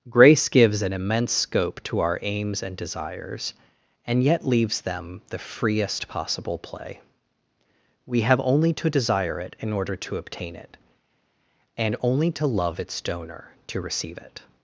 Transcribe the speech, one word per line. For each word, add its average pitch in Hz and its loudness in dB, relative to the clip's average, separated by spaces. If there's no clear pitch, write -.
Grace 127 10
gives 107 6
an 98 -2
immense 107 -2
scope - -2
to - -4
our 85 0
aims 104 -4
and 92 -8
desires, 87 -8
and 123 2
yet 147 2
leaves 117 2
them 90 -8
the - -8
freest - -2
possible - -6
play. - -14
We 123 2
have 127 4
only 156 2
to - -2
desire 98 0
it 90 -10
in 110 -4
order 98 -2
to 95 -8
obtain 85 -10
it, - -18
and 110 -2
only 139 2
to 156 -4
love 87 -2
its - -10
donor 85 -8
to - -6
receive 85 -8
it. - -18